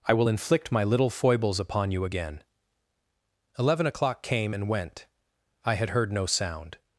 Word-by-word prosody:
I -, -, +6 dB
will 115 Hz, +1 st, +4 dB
inflict 125 Hz, +10 st, +1 dB
my 110 Hz, -3 st, +2 dB
little 125 Hz, +4 st, +3 dB
foibles 110 Hz, -4 st, +2 dB
upon 100 Hz, -1 st, -2 dB
you 95 Hz, 0 st, -2 dB
again. 85 Hz, -5 st, -6 dB, 1.2 s
Eleven 155 Hz, +6 st, +3 dB
o'clock 140 Hz, -2 st, -1 dB
came 110 Hz, -5 st, -1 dB
and 100 Hz, +1 st, -5 dB
went. 100 Hz, -6 st, -4 dB, 0.6 s
I 115 Hz, -, +1 dB
had 115 Hz, +2 st, -2 dB
heard 115 Hz, -4 st, +1 dB
no 100 Hz, -2 st, -2 dB
sound. 85 Hz, -4 st, -2 dB
110 Hz, 165 wpm, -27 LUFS, 100-120 Hz, 1.2 s, I